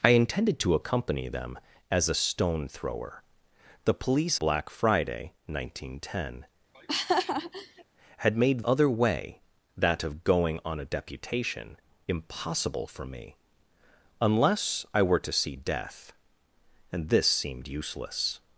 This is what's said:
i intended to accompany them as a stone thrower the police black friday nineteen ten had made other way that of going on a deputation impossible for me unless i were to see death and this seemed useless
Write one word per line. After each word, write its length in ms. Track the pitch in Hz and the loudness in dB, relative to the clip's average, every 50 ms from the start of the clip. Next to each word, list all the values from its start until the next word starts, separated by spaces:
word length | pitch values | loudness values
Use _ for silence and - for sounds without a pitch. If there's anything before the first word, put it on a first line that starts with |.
| - | 8
i 60 | 120 | 8
intended 500 | 123 117 120 - - 190 226 226 160 - | 8 8 6 4 2 2 2 2 2 2
to 140 | - 92 80 | 2 2 2
accompany 560 | 76 - - 123 123 - - 76 67 64 64 | 2 2 0 -2 0 0 0 -2 -2 -2 -4
them 300 | 64 64 62 62 65 - _ _ _ _ _ _ | -6 -6 -6 -8 -10 -14 _ _ _ _ _ _
as 180 | 95 90 82 85 | 0 2 2 2
a 60 | 76 | 0
stone 520 | - - - - - 101 87 82 80 73 | 0 0 -2 0 0 0 0 2 -2 -4
thrower 560 | 69 - - - 65 60 57 58 - - - _ _ _ _ _ _ _ _ _ - - _ _ | -6 -8 -6 -6 -6 -6 -6 -10 -10 -12 -18 _ _ _ _ _ _ _ _ _ -20 -20 _ _
the 80 | - 110 | 0 0
police 460 | - - 127 131 143 160 175 - | 2 0 2 2 2 2 0 -2
black 340 | - 78 78 76 76 - - | 0 2 2 0 0 -2 -8
friday 640 | - - - 110 104 87 76 - 58 57 62 - _ _ _ - | -6 0 2 4 4 4 2 -2 -4 -8 -10 -12 _ _ _ -8
nineteen 520 | 76 69 64 71 _ - 69 65 65 71 | -6 -6 -6 -8 _ -12 -10 -10 -10 -10
ten 440 | - - - 98 78 64 60 62 - _ _ _ _ _ _ - - - - - - - 359 320 381 - 302 285 339 339 - 392 - - _ - - _ _ _ _ - - - | -10 -6 -6 -6 -6 -6 -8 -12 -16 _ _ _ _ _ _ -20 -8 -6 -6 -6 -2 0 0 0 0 -2 -4 -6 -6 -8 -14 -14 -16 -16 _ -20 -20 _ _ _ _ -20 -16 0
had 180 | - 110 107 | 0 2 4
made 240 | 113 123 135 135 120 107 | 4 2 2 2 2 2
other 240 | - 131 139 151 | 0 4 4 4
way 520 | 143 117 110 120 113 85 60 52 - - _ _ _ _ _ _ _ _ | 2 4 2 2 0 0 -2 -6 -10 -14 _ _ _ _ _ _ _ _
that 280 | - 92 87 82 - - | 0 2 2 2 0 -2
of 200 | 78 73 78 - | -6 -6 -2 2
going 360 | 98 92 87 85 82 78 - - | 4 4 6 4 2 0 -2 -4
on 140 | 82 80 | -6 -6
a 80 | 76 71 | -6 -4
deputation 920 | 73 82 78 - - 73 71 - - - 123 120 - - - - - - _ _ _ _ _ _ | -4 -4 -6 -6 -8 -14 -12 -8 -4 -4 -4 -4 -4 -6 -8 -12 -14 -16 _ _ _ _ _ _
impossible 800 | - 90 80 80 _ - - - 82 82 - - 78 69 65 52 | -4 -4 -4 -4 _ -12 -8 -6 -4 -4 -2 -4 -4 -4 -4 -6
for 200 | - - - 69 | -8 -8 -12 -10
me 300 | 67 65 60 52 - - _ _ _ _ _ _ _ _ _ _ _ _ _ _ _ _ _ | -10 -10 -12 -14 -16 -18 _ _ _ _ _ _ _ _ _ _ _ _ _ _ _ _ _
unless 640 | 117 107 107 110 131 170 208 - - - - - - _ - | 2 4 6 6 4 4 4 2 -2 -4 -6 -6 -8 _ 2
i 80 | 104 | 2
were 160 | 98 90 90 | 4 4 4
to 140 | 85 - 92 | 2 2 -2
see 240 | - - - 82 67 | -2 -2 -2 -4 -6
death 580 | 67 - - 78 62 50 - - - - - _ _ _ _ _ _ _ _ _ _ _ - - _ _ _ | -6 -4 -4 -4 -4 -6 -10 -14 -18 -20 -20 _ _ _ _ _ _ _ _ _ _ _ -20 -20 _ _ _
and 180 | - 90 78 80 | -6 -6 0 4
this 160 | 117 107 - | 4 4 4
seemed 420 | - - - - 71 65 62 67 | 4 0 0 -2 -6 -8 -8 -8
useless 720 | 69 69 76 73 - - - 58 - - - - - - - _ _ _ | -6 -6 -6 -6 -6 -8 -8 -10 -8 -6 -6 -4 -6 -6 -8 _ _ _